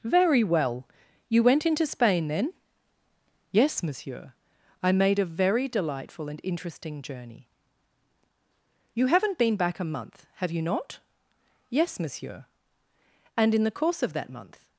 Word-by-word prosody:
"Very 305 0 +5
well! 135 - 0 0.4
You 230 0 +5
went 265 +6 +5
into 320 0 +3
Spain, 200 - +2
then?" 210 - -1 1.0
"Yes, 250 +10 +3
monsieur, 150 -8 -8 0.5
I 185 - +4
made 195 +1 +3
a 200 - +3
very 190 +9 +1
delightful 155 - -4
and 150 +1 -10
interesting 170 -4 -7
journey." 125 -3 -12 1.5
"You 250 +2 +2
haven't 370 +5 +3
been 230 -2 +3
back 175 -2 -1
a 185 - -3
month, 155 -8 -8
have 180 -3 -3
you 165 -1 -2
not?" 165 +2 -4 0.7
"Yes, 315 +8 0
monsieur." - - -7 0.9
"And 220 0 +4
in 220 - +3
the 220 - +1
course 330 +8 -1
of - - -1
that - - -5
month?" - - -16
195 Hz, 140 wpm, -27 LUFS, 160-250 Hz, 1.5 s, Very